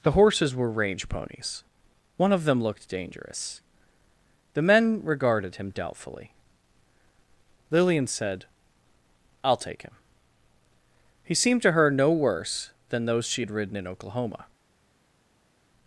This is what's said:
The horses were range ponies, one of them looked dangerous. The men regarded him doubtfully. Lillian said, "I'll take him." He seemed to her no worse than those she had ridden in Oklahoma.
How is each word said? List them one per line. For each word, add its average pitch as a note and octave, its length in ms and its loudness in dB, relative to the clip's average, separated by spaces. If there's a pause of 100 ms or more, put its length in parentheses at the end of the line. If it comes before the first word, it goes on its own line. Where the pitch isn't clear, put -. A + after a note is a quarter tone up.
The D3+ 80 4
horses E3+ 440 4
were B2 160 -2
range G#2+ 380 -2
ponies, - 520 -10 (560)
one G3 160 2
of E3+ 120 0
them C3 160 4
looked G#2+ 280 -4
dangerous. - 720 -10 (920)
The D3 80 0
men A3 400 4
regarded A#2+ 540 0
him G2 120 -8
doubtfully. - 600 -10 (1400)
Lillian E3 380 4
said, G2 380 -6 (1000)
"I'll B2+ 180 2
take - 220 -12
him." - 80 -18 (1300)
He E3+ 120 -4
seemed B3 260 2
to F#3+ 120 4
her D#3 180 4
no C#3 200 4
worse B2 600 -2 (180)
than A#2 160 -2
those A#2 220 0
she - 160 -4
had G#2 100 -4
ridden G#2 240 -6
in F#2 140 -8
Oklahoma. G#2 580 -8 (1400)